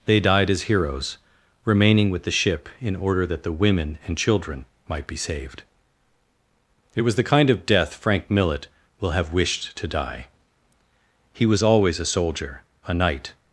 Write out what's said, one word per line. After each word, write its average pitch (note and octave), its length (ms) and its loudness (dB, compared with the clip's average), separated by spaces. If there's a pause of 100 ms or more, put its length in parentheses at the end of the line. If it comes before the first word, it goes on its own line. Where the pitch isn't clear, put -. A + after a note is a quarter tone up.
They G#2+ 140 4
died G2 300 2
as F#2+ 140 -2
heroes, D2+ 540 -2 (480)
remaining G#2 440 4
with F2+ 140 -4
the - 80 -6
ship - 380 -2 (100)
in G#2 160 -6
order F#2 320 0
that E2 160 -6
the E2+ 80 -4
women E2 540 0
and D#2 120 -4
children D#2+ 480 -2 (220)
might D2+ 200 -8
be D#2 80 -12
saved. C#2+ 480 -10 (1300)
It B2 60 0
was A#2 140 2
the B2 80 0
kind C#3+ 260 4
of A2 160 0
death F#2 280 2
Frank G2+ 360 -2
Millet F2+ 380 0 (320)
will F#2 120 -4
have E2 220 -2
wished - 440 -4
to E2+ 100 -8
die. C#2 400 -8 (1040)
He A#2+ 120 0
was G#2+ 180 2
always G#2 360 4
a E2+ 60 -6
soldier D#2+ 580 -4 (240)
a F#2+ 60 -4
knight. E2+ 400 -2 (200)